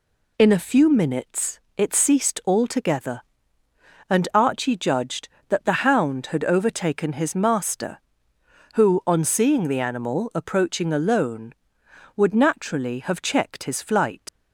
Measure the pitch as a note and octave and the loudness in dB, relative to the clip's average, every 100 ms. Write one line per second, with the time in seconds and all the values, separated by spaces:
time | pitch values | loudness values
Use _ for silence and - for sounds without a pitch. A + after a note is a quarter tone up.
0 | _ _ _ - G#3+ G3 - B3+ D#4+ C4+ | _ _ _ 2 4 4 2 4 6 4
1 | D3 B2+ - - - - _ - G#3 - | 2 -2 -6 -8 -8 -10 _ -4 -2 0
2 | - C#4+ - - - G3 A#3+ - - C#3 | 2 2 0 -4 0 0 0 -2 -2 -2
3 | C3+ A#2+ _ _ _ _ _ _ _ - | -4 -10 _ _ _ _ _ _ _ -20
4 | _ F#3 F3+ G#3+ B3 - - - F3 C3 | _ 0 2 2 2 0 -4 -2 0 -2
5 | B2+ - - _ _ - - F3+ C4 C4+ | -2 -10 -14 _ _ -2 0 0 2 2
6 | D3+ C3 - D#3+ - F3+ A3 - F3 C#3+ | 0 -4 -6 -4 0 0 0 -2 -4 -4
7 | D#3 C#3 D#3+ F#3 A3 A3 - - - - | -6 -4 -4 0 0 0 -4 -8 -10 -12
8 | _ _ _ _ _ _ _ - G#3 F3+ | _ _ _ _ _ _ _ 2 4 4
9 | - E3+ D#3 - A#3+ D4 D3+ C3+ B2 B2 | 2 0 0 0 2 2 0 -2 -2 -4
10 | A#2+ C#3 A#3 D#3+ - F#3+ F3+ - E3 D3+ | -4 -4 -4 -8 -2 -2 0 -2 -2 0
11 | E3+ A#3 C3 A2 A2+ _ _ _ _ - | 0 0 -2 -6 -14 _ _ _ _ -20
12 | - - G3+ G#3+ D4 - - D3+ B2 B2 | -16 0 2 4 2 0 -6 -4 -4 -6
13 | - F3+ - C#4 - - - C3 - G#3+ | -6 -6 -2 -2 -2 -8 -8 -8 -2 0
14 | C3+ - - _ _ | 0 -6 -20 _ _